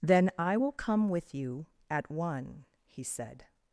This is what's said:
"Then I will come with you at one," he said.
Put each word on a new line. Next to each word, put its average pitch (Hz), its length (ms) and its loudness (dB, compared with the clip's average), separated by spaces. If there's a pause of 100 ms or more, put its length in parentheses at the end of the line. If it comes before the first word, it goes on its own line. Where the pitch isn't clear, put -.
"Then 180 360 6
I 180 200 0
will 269 180 0
come 214 360 0
with 175 260 -4
you 135 320 -6 (240)
at 151 200 -2
one," 147 540 -6 (220)
he - 160 -14
said. 123 420 -10 (280)